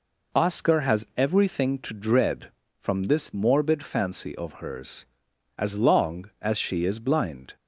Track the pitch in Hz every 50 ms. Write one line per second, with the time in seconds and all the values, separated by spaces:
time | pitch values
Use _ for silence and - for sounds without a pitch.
0 | _ _ _ _ _ _ _ 127 160 180 - - - - 160 156 135 135 113 107
1 | 104 _ _ - 135 143 175 196 202 185 - - 135 131 135 131 - - 113 101
2 | 104 110 113 127 113 85 71 64 67 - _ _ _ _ _ _ _ - 95 95
3 | 95 104 143 156 - - - 101 104 117 135 147 147 147 160 147 - - - 123
4 | 101 92 90 - - 78 71 - 85 82 - - 85 73 67 64 67 - - -
5 | - _ _ _ _ _ _ _ _ _ _ - 104 104 98 104 110 143 185 156
6 | 95 80 82 90 92 101 _ _ - 107 110 - - - 95 85 87 92 104 113
7 | 113 127 151 156 120 85 71 64 67 - - _ _